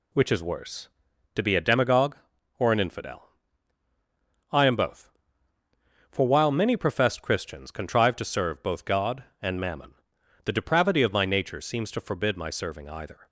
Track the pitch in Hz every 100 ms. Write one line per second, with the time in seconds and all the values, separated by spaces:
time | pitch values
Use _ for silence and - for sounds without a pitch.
0 | _ - 131 101 82 80 - - - _
1 | _ _ _ - 104 90 82 117 123 127
2 | 143 - _ _ _ _ 120 107 90 -
3 | 67 - _ _ _ _ _ _ _ _
4 | _ _ _ _ _ 147 135 113 85 -
5 | - _ _ _ _ _ _ _ _ _
6 | _ - 127 143 156 139 220 240 156 -
7 | 123 - - 104 - 67 67 - 92 120
8 | 117 120 110 - 87 78 98 85 - 98
9 | 104 131 - _ 98 92 92 78 - _
10 | _ _ _ _ - 104 - 165 180 160
11 | 113 101 95 98 92 76 - 120 110 -
12 | - 92 107 95 80 - 85 76 73 80
13 | 78 73 -